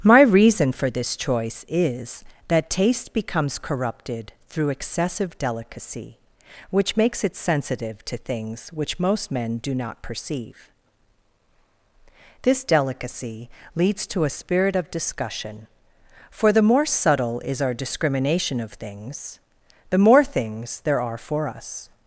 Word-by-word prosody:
My 235 Hz, +5 st, +11 dB
reason 210 Hz, -, +7 dB
for 135 Hz, +1 st, -1 dB
this 125 Hz, 0 st, -3 dB
choice 115 Hz, -6 st, -3 dB
is, 130 Hz, -8 st, -2 dB, 0.2 s
that 160 Hz, -1 st, +2 dB
taste 235 Hz, +6 st, +1 dB
becomes 160 Hz, -, -1 dB
corrupted 120 Hz, -4 st, -6 dB, 0.2 s
through 155 Hz, -2 st, -1 dB
excessive 170 Hz, +6 st, -3 dB
delicacy, 115 Hz, -4 st, -7 dB, 0.5 s
which 195 Hz, +2 st, +1 dB
makes 230 Hz, +2 st, +2 dB
it 200 Hz, -, -1 dB
sensitive 130 Hz, -, -3 dB
to 120 Hz, -, -5 dB
things 115 Hz, 0 st, -8 dB
which 155 Hz, +2 st, -4 dB
most 195 Hz, +1 st, 0 dB
men 115 Hz, -3 st, -3 dB
do 135 Hz, +3 st, -4 dB
not 120 Hz, -3 st, -6 dB
perceive; 120 Hz, +1 st, -9 dB, 1.7 s
this 260 Hz, +1 st, +2 dB
delicacy 125 Hz, -, -1 dB, 0.3 s
leads 190 Hz, +5 st, +1 dB
to 180 Hz, -5 st, -1 dB
a 145 Hz, -, -1 dB
spirit 190 Hz, +2 st, 0 dB
of 180 Hz, -5 st, -1 dB
discussion, 110 Hz, -, -5 dB, 0.6 s
for 215 Hz, -1 st, +4 dB
the 220 Hz, +1 st, +5 dB
more 250 Hz, +8 st, +5 dB
subtle 130 Hz, -, +2 dB
is 135 Hz, +1 st, -5 dB
our 130 Hz, -3 st, 0 dB
discrimination 135 Hz, +2 st, -1 dB
of 110 Hz, -2 st, -9 dB
things 105 Hz, +5 st, -11 dB, 0.5 s
the 185 Hz, -, +3 dB
more 230 Hz, +8 st, +9 dB
things 115 Hz, -, -5 dB
there 145 Hz, -4 st, +2 dB
are 115 Hz, -1 st, -4 dB
for 150 Hz, +4 st, -3 dB
us. -, -, -10 dB
145 Hz, 135 wpm, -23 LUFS, 120-185 Hz, 1.7 s, My